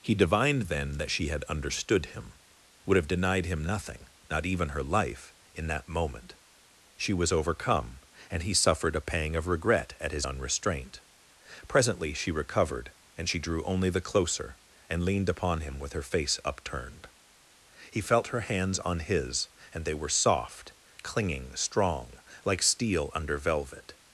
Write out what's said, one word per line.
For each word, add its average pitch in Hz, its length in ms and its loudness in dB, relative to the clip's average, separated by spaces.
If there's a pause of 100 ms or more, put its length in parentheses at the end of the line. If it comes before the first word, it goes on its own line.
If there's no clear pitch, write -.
He 113 140 2
divined 107 480 4
then 71 340 -2
that 76 140 -4
she 78 160 0
had 73 160 -2
understood 80 640 0
him, - 260 -12 (520)
would 98 100 4
have 80 120 4
denied 92 380 2
him 80 180 -2
nothing, - 440 -6 (220)
not 78 160 -2
even 87 240 0
her 71 140 -4
life, 73 500 -2 (220)
in 80 120 -4
that 76 200 -4
moment. 80 480 -4 (600)
she - 180 -2
was 87 180 4
overcome, 78 680 0 (300)
and 85 140 -2
he 107 100 -2
suffered 80 400 4
a 85 80 0
pang 78 340 -2
of 80 100 0
regret 85 540 2
at 73 120 -4
his 69 140 -2
unrestraint. 67 800 -4 (640)
Presently 90 460 2
she - 180 -2
recovered, 76 640 0 (240)
and 80 120 -2
she 87 100 0
drew 80 240 -2
only 92 260 2
the 90 120 2
closer, - 560 0 (320)
and 87 160 0
leaned 98 240 2
upon 87 320 0
him 69 180 -8
with 71 140 -8
her 80 100 -4
face - 420 0
upturned. 62 640 -8 (840)
He 110 100 -2
felt 117 280 4
her 123 120 -2
hands 95 400 0
on 87 200 0
his, 73 480 0 (240)
and 80 120 -6
they 78 100 0
were 76 260 -2
soft, - 520 0 (300)
clinging, 71 520 -2
strong, 80 600 0 (300)
like 98 180 2
steel 87 520 2
under 76 240 -2
velvet. 71 560 -2 (180)